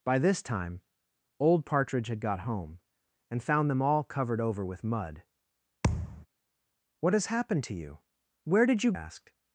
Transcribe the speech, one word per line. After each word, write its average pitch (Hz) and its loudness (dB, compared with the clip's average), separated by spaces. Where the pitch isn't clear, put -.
By 131 2
this 180 2
time 90 -4
Old 160 4
Partridge 131 0
had 113 -4
got 101 -2
home, 87 -6
and 120 -4
found 151 2
them 131 0
all 147 2
covered 120 -2
over 107 -2
with 92 -6
mud. 98 -6
"What 180 2
has 208 2
happened 226 0
to 110 -8
you? 76 -10
Where 208 4
did 226 2
you 247 4
asked. 82 -8